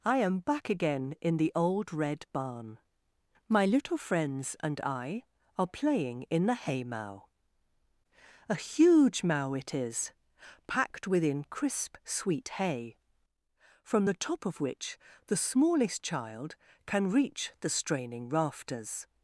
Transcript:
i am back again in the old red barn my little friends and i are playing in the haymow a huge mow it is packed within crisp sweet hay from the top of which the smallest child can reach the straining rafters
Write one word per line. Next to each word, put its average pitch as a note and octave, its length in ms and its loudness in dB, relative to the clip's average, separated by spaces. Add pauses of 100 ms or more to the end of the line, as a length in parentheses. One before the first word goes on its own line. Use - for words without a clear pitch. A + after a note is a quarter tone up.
i B3 140 2
am F#3 220 2
back D4 320 -4
again D3 500 0
in E3 160 0
the D#3+ 160 2
old F#3 400 0
red D3+ 400 -2
barn A#2+ 460 -8 (680)
my G3+ 200 4
little C4+ 300 2
friends C#3+ 640 -2
and D3+ 180 -2
i C#3 440 -6 (340)
are F#3 80 2
playing D3+ 640 -2
in E3+ 160 4
the A#3+ 80 2
haymow A#2 760 -6 (1200)
a - 60 0
huge D#4 680 6
mow C#3+ 300 2
it C3+ 220 -4
is A#2+ 360 -2 (540)
packed - 420 -2
within D#3 440 2
crisp - 520 -4
sweet - 540 -4
hay B2+ 400 -4 (840)
from G3+ 240 2
the G3 100 2
top - 300 -6
of F3 160 -4
which - 340 -6 (300)
the G#3 100 0
smallest C#4 680 2
child A#2+ 540 -6 (300)
can G3 240 2
reach - 500 0
the E3 100 -4
straining A#2+ 600 -4
rafters D3+ 760 -2 (180)